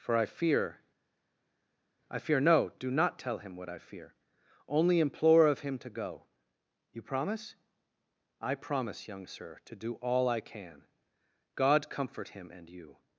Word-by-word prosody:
For 115 - +1
I 115 - +3
fear, 165 +8 -1 1.3
I - - -4
fear 150 -4 +1
no, 165 +1 +5
do 130 0 -4
not 160 +6 +2
tell 120 -3 -5
him 95 -3 -13
what 90 -1 -11
I 85 - -9
fear. - - -16 0.5
Only 170 +4 +3
implore 160 +1 +6
of 145 -1 +1
him 140 -2 -4
to - - -13
go. - - -8 0.7
You 115 - -11
promise?" 195 - -4 0.9
"I - - -2
promise, 130 -9 -5
young 95 -2 -11
sir, - - -13
to - - -16
do 115 +1 -6
all 125 +1 +1
I 120 -2 0
can. 100 -7 -15 0.7
God 145 +3 +3
comfort 135 -6 -7
him 90 -3 -14
and 85 -1 -18
you." 90 -4 -16
130 Hz, 160 wpm, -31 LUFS, 105-150 Hz, 1.3 s, implore